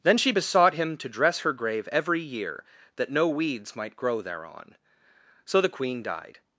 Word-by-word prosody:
Then 190 +7 +7
she 245 +3 +5
besought 185 -4 +5
him 160 -1 -3
to 135 - -9
dress 165 +10 +3
her - - +1
grave 115 -3 -4
every 165 +3 +1
year, 130 -9 -7 0.3
that - - -3
no 155 +4 +3
weeds 145 -9 -3
might 110 0 -8
grow 120 -3 -2
thereon. 80 -4 -12 0.7
So 190 - +4
the 190 - +2
queen 125 -5 -5
died. - - -8
145 Hz, 180 wpm, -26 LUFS, 115-170 Hz, 0.7 s, Then